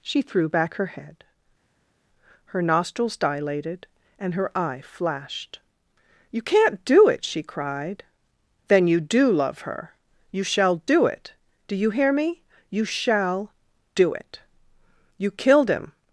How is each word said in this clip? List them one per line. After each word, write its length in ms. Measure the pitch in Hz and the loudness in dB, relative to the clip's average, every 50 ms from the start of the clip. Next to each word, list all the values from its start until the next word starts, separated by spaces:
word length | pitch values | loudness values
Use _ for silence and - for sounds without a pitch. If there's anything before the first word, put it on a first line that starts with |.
| _ | _
She 200 | - - 285 262 | -2 -4 -4 -4
threw 260 | - - 190 160 156 | 0 -2 -2 -2 0
back 240 | - 165 160 170 - | 0 -2 -2 -2 -4
her 120 | - 196 | -8 -8
head. 360 | 180 - 135 139 151 165 _ _ _ _ _ _ _ _ _ _ _ _ _ _ _ _ _ _ _ _ _ _ _ _ _ _ | -8 -8 -18 -20 -20 -20 _ _ _ _ _ _ _ _ _ _ _ _ _ _ _ _ _ _ _ _ _ _ _ _ _ _
Her 180 | _ - 185 | _ -6 -4
nostrils 540 | 175 165 160 165 180 - _ - 233 226 - | -2 0 0 0 -2 -4 _ -4 -4 -4 -2
dilated 720 | _ - 147 143 143 147 147 143 147 147 160 180 185 - _ _ _ _ _ _ _ | _ -2 -2 -2 -4 -6 -6 -6 -6 -6 -8 -10 -12 -16 _ _ _ _ _ _ _
and 160 | 202 185 165 | -8 -6 -4
her 200 | 190 190 - _ | -4 -6 -4 _
eye 260 | 190 175 151 127 127 | -4 -4 -4 -6 -10
flashed." 760 | - - - - 180 165 147 135 139 - - - - _ - - _ _ _ _ _ _ _ _ _ _ _ _ _ _ | -16 -20 -10 -6 -4 -4 -4 -6 -10 -12 -14 -14 -14 _ -20 -20 _ _ _ _ _ _ _ _ _ _ _ _ _ _
You 140 | - 233 - | -10 -8 -4
can't 420 | - 330 427 440 - - - _ | 2 2 4 4 4 0 -4 _
do 220 | - 262 381 427 | 4 6 6 6
it!" 160 | - - - - | 6 4 -2 -6
she 160 | - - 165 | -8 -8 -8
cried." 640 | 156 - - 160 143 143 139 139 143 170 202 - - _ _ _ _ _ _ _ _ _ _ _ _ | -10 -8 -10 -8 -6 -6 -6 -6 -8 -8 -10 -12 -16 _ _ _ _ _ _ _ _ _ _ _ _
Then 180 | _ 202 196 180 | _ 4 6 6
you 140 | 175 165 175 | 4 2 2
do 320 | 156 151 - 247 277 262 | 0 2 2 4 4 4
love 300 | 190 147 135 131 - - | 4 2 0 -2 -4 -8
her! 340 | - - - - - - _ _ _ _ _ _ _ _ | -12 -12 -10 -10 -12 -16 _ _ _ _ _ _ _ _
You 140 | - 190 196 | -6 -6 -4
shall 400 | - - 208 196 185 180 165 _ | -2 0 2 2 2 0 -2 _
do 180 | - 285 339 233 | 2 2 4 4
it! 300 | 123 - _ _ - _ _ _ _ _ _ _ | 2 0 _ _ -20 _ _ _ _ _ _ _
Do 80 | - 202 | -8 -4
you 160 | 190 208 220 | -2 -2 -2
hear 220 | 208 254 277 277 | 0 0 0 2
me? 280 | 277 285 302 330 339 _ _ _ _ _ _ _ | 2 0 -2 -4 -6 _ _ _ _ _ _ _
You 140 | - 208 220 | -4 -4 -4
shall 680 | - - - - 254 220 208 196 180 180 190 214 208 _ _ _ _ _ _ _ _ _ | -4 -6 -4 0 0 0 2 0 -2 -2 -4 -8 -10 _ _ _ _ _ _ _ _ _
do 200 | - 180 160 - | 2 2 2 2
it! 260 | - - _ - - _ _ _ _ _ _ _ _ _ _ _ _ _ _ _ _ | -6 -12 _ -20 -20 _ _ _ _ _ _ _ _ _ _ _ _ _ _ _ _
You 120 | 190 202 | -6 -6
killed 380 | _ - - 269 277 302 277 202 | _ 0 4 4 6 6 4 2
him 240 | 156 - - 151 _ _ _ _ | -2 -4 -6 -14 _ _ _ _